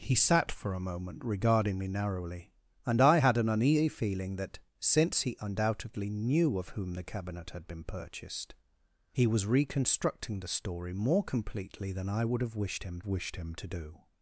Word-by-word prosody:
He 130 - +1
sat 170 +6 +6
for 100 - -5
a 95 0 -5
moment 90 0 -8
regarding 110 -2 +2
me 95 0 -4
narrowly, 90 -3 -4 0.4
and 115 0 +2
I 145 +6 +9
had 130 -5 +6
an 115 -1 +2
uneasy 150 +8 +4
feeling 95 -5 -4
that, 95 -1 -7 0.2
since 155 +1 +4
he 125 -3 -3
undoubtedly 105 0 -2
knew 125 - +2
of 90 - -6
whom 95 -4 -6
the 90 0 -7
cabinet 90 -2 -9
had 90 -2 -12
been 80 -1 -11
purchased, - - -9 0.6
he 125 -2 +4
was 110 -3 +2
reconstructing 130 -4 +1
the 90 - -10
story 90 0 -4
more 130 - +2
completely 100 - -5
than 95 +1 -5
I 110 +3 0
would 120 +1 0
have 115 -3 -3
wished 100 -3 -3
him 90 -2 -9
wished 95 -3 -3
him 80 -2 -8
to 100 - -9
do. 80 -3 -10
100 Hz, 180 wpm, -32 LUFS, 90-115 Hz, 0.6 s, I